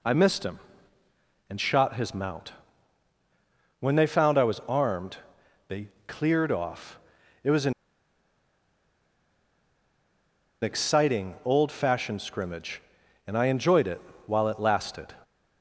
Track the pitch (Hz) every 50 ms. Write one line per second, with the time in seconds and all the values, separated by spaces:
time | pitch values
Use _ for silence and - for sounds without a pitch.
0 | _ 117 120 151 190 190 - - - 95 85 - - - - - _ _ _ _
1 | _ _ _ _ _ _ _ _ _ _ 104 101 - - - 139 131 - 107 117
2 | 120 - - 95 98 95 85 80 - - - - _ _ _ _ _ _ _ _
3 | _ _ _ _ _ _ _ _ _ _ _ _ _ _ _ _ - 135 143 156
4 | 156 151 - 170 156 151 147 139 127 113 101 - - - 123 143 143 120 98 87
5 | 92 95 - - - - _ _ _ _ _ _ _ _ 98 101 104 104 _ _
6 | _ - - - 151 156 165 165 160 147 123 87 85 85 82 - - - - -
7 | _ _ _ _ _ _ _ _ - 139 151 151 135 143 120 _ _ _ _ _
8 | _ _ _ _ _ _ _ _ _ _ _ _ _ _ _ _ _ _ _ _
9 | _ _ _ _ _ _ _ _ _ _ _ _ _ _ _ _ _ _ _ _
10 | _ _ _ _ _ _ _ _ _ _ _ _ - 104 - - - - - 151
11 | 151 147 123 104 95 95 85 - - 123 131 147 151 139 - - - 135 127 120
12 | - - 107 98 - - - 110 95 87 85 82 78 - - - _ _ _ _
13 | _ _ _ _ _ - 101 113 123 131 131 127 131 165 180 165 117 95 85 -
14 | - - - - - - 107 107 107 107 104 - 107 110 104 92 - - - -
15 | - - - - - _ _ _ _ _ _ _